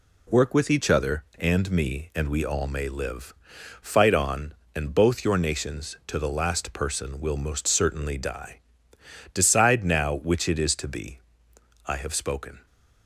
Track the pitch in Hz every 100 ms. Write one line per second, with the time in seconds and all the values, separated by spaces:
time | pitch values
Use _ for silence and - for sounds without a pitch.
0 | _ _ - 117 127 143 147 147 - 76
1 | 65 76 - - 82 90 95 90 69 69
2 | 80 80 73 76 69 71 69 69 69 69
3 | 65 62 - - _ - - - - 214
4 | 202 85 69 67 73 - _ 80 71 85
5 | 113 123 107 98 80 73 73 76 78 -
6 | - 80 73 73 82 87 - - 69 -
7 | 67 69 78 71 73 71 - - 85 78
8 | 73 69 64 - - - _ _ _ _
9 | - - - - 90 110 117 123 90 80
10 | 73 71 80 85 - 78 78 - 71 64
11 | 52 - _ _ _ _ _ _ - 69
12 | 73 - - 71 - - _ _ _ _